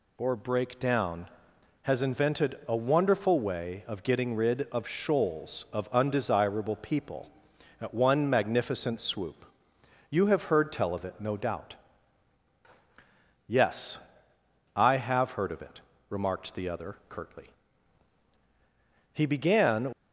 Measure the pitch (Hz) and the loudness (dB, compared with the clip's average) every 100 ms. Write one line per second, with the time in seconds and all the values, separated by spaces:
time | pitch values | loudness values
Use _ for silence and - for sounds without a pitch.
0 | _ - 123 120 101 123 123 - 127 120 | _ -6 -4 -4 0 0 0 -2 0 2
1 | 92 85 90 - _ _ _ _ - 127 | 0 -4 -12 -18 _ _ _ _ -2 0
2 | 135 123 147 147 143 - - 117 117 156 | 0 0 0 0 -2 -4 -4 -4 2 2
3 | 196 196 190 170 101 87 87 92 110 104 | 4 2 2 2 0 -4 -6 -8 -8 -6
4 | - 123 123 110 113 123 139 120 - - | 0 0 0 0 0 0 -2 -6 -6 -8
5 | - 143 101 80 71 - - 107 98 123 | 0 2 0 -2 -10 -12 -6 -6 0 2
6 | 139 139 120 104 104 104 107 104 - 147 | 2 0 2 2 2 0 -4 -6 -2 -4
7 | - 73 - _ _ _ - _ 117 110 | -4 -14 -14 _ _ _ -20 _ -8 2
8 | 127 143 143 123 104 120 - 127 127 113 | 4 4 4 2 4 0 0 -4 -4 -4
9 | - - 85 - - _ _ _ _ _ | -6 -6 -8 -10 -20 _ _ _ _ _
10 | _ 151 202 196 - 156 151 - 92 87 | _ 0 4 2 4 2 2 0 -2 -2
11 | 90 - 107 104 117 90 - - _ _ | -8 -8 -6 -2 -2 -4 -10 -20 _ _
12 | _ _ _ _ _ _ _ - _ _ | _ _ _ _ _ _ _ -20 _ _
13 | _ _ _ _ - 120 98 - - - | _ _ _ _ -2 2 2 0 -8 -10
14 | - - _ _ _ _ _ - 117 135 | -16 -20 _ _ _ _ _ 4 4 4
15 | 117 127 127 - 92 80 73 - _ _ | 0 0 0 -2 -4 -4 -12 -18 _ _
16 | _ 101 98 92 - - 90 82 85 - | _ -4 -2 -2 -6 -6 -6 -6 -10 -14
17 | _ - 85 - - _ _ _ _ _ | _ -12 -12 -16 -20 _ _ _ _ _
18 | _ _ _ _ _ _ _ _ _ _ | _ _ _ _ _ _ _ _ _ _
19 | _ - 151 143 160 220 156 110 131 117 | _ -2 0 2 4 4 4 2 -2 -8
20 | _ | _